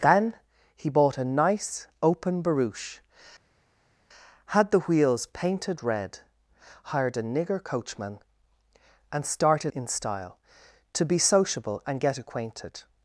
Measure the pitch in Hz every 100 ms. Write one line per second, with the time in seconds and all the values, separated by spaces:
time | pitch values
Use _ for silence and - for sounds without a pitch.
0 | 139 190 226 - _ _ _ _ 156 143
1 | 143 131 127 139 165 208 - - - _
2 | 160 175 185 180 170 147 120 - - -
3 | _ _ - - _ _ _ _ _ _
4 | _ - - _ - 202 202 190 165 160
5 | 143 120 - - 180 190 - 170 117 107
6 | 95 - _ _ _ _ - - - 143
7 | 131 120 113 135 170 196 - 127 - -
8 | 101 101 _ _ _ _ _ _ _ _
9 | _ 151 143 - 156 151 156 143 117 -
10 | 117 101 90 - _ - - _ _ -
11 | 160 175 - 196 190 - 110 101 - 135
12 | 143 127 - 127 113 - 85 - - _